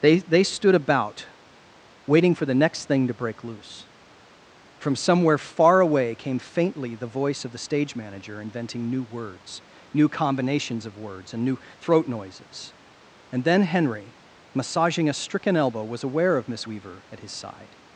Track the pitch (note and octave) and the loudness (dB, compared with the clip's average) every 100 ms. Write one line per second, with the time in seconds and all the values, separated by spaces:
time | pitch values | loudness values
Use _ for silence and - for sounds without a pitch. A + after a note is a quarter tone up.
0 | D3 E3+ F#3 E3 G3 - G3+ F3+ C#3+ C#3 | 6 4 4 2 2 2 4 4 2 0
1 | G#2+ - - - - - - - - - | 0 -8 -20 -20 -20 -20 -20 -20 -20 -14
2 | - D#3 F3+ E3 C#3+ B2+ D#3+ - - C#3 | 2 4 6 2 2 4 2 0 -2 0
3 | B2+ A2 A#2 G#2+ A#2 G#2+ - - - _ | 0 -2 -6 -8 -12 -12 -16 -20 -20 _
4 | - - _ - _ _ - - D3 C3 | -20 -20 _ -20 _ _ -20 -8 -4 0
5 | - F3+ E3 D3 - - E3 F#3 F3 D3 | 4 6 6 4 0 4 6 8 6 4
6 | A#2+ A#2 C#3 B2 - - F3+ D#3 B2 A2+ | 0 -4 -4 -6 -4 -2 -2 -2 -8 -8
7 | A#2+ B2+ C#3 C#3 B2+ A#2+ - D3 D3 A#2+ | -8 -4 -2 -4 -10 -12 -4 -2 -2 -6
8 | G#2+ G2 G2+ G#2 G#2+ A#2+ A#2 A#2+ A#2 C3 | -12 -14 -14 -12 -10 -10 -10 -6 -4 -6
9 | A#2 A#2 A2 F#2 - - - - - D3 | -6 -10 -12 -14 -18 -20 -20 -20 -4 0
10 | D3+ - D3+ C3+ B2+ C#3+ - A#2 G#2+ G2+ | 2 2 -2 0 -2 -2 -4 -8 -8 -14
11 | G#2+ F#2+ F#2+ A2+ B2+ B2+ - - - E3 | -14 -14 -12 -4 -4 -4 -8 -12 2 2
12 | D#3 A#2 F#2+ - - - - _ - _ | 2 -8 -10 -18 -20 -18 -18 _ -20 _
13 | - - - B2+ B2+ F3+ F#3 F3+ D3 G#2+ | -20 -20 -8 -2 2 2 4 2 0 -2
14 | G2+ - _ - _ C3 A#2+ E3+ E3+ E3 | -14 -20 _ -20 _ -6 -4 0 0 2
15 | D#3 C#3 - G3 G#3 F3 C3+ A2+ A2 A#2+ | -2 -2 -6 -4 0 2 0 -2 -8 -8
16 | C3+ C#3+ F3+ D3 A2+ A2+ A#2 G#2+ F#2+ F#2 | -4 0 0 0 -2 -10 -10 -12 -12 -18
17 | - G#2 G#2 - G2+ G2 G2+ - _ | -18 -18 -16 -14 -14 -18 -20 -20 _